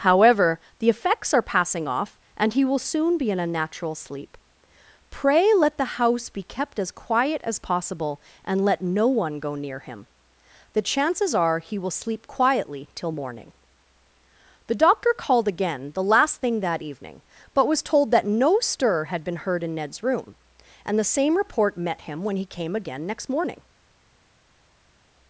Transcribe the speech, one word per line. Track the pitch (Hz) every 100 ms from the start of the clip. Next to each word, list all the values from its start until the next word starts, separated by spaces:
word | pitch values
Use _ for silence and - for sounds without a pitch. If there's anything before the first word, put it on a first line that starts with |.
However, | 190 185 226 214 170 165 _ _
the | 226
effects | 220 359 - -
are | 262
passing | - 190 175 175 151
off, | 127 208 _ _
and | - 220
he | 240
will | 269 269
soon | - 311 330 339
be | 240
in | 185
a |
natural | 170 165 160 - 165
sleep. | 156 - 143 - - _ _ _ _ - _ _
Pray | - 277 302 403
let | 415 302 -
the | 247 -
house | 240 240 -
be | 202
kept | 185 - 285 -
as | 185
quiet | - - 226 269 311
as | - 214
possible, | - 180 - 170 156 143 - -
and | - 190
let | 196 190
no | 185 190 233
one | 254 165 151
go | 147
near | 147 143 131
him. | - 110 110 _ _ _ _ - _
The | 214
chances | 208 269 294 349 392
are | 226 165 165
he | - 208
will | 180
sleep | - - 220
quietly | - - 262 262 - 143 131
till | - 170
morning." | 156 131 117 - _ _ _ _ _ _ _ _ _ _ _ -
The | 220
doctor | 320 440 480 466
called | - 247 208
again | 175 185 135 143
the | 170
last | 190 220 302 -
thing | 247 226
that | 185 165
evening, | 151 139 80 - _ - -
but | - 269
was | 311
told | - 294 262
that | 220 208
no | 214 269 415
stir | - - 247 165 156
had | 170
been | 160 170
heard | - 175
in | 165 160
Ned's | 147 -
room, | 240 240 - - _ _ _ - -
and | 214
the | 208 -
same | 285 349
report | 403 - 208 175
met | 175 -
him | - 151
when | 208 196
he | 190
came | - 165
again | 208 175 131 165
next | 220 -
morning. | 269 330 - _ _ _ _ _ _ _ _ _ _ _ _ _ _ _ _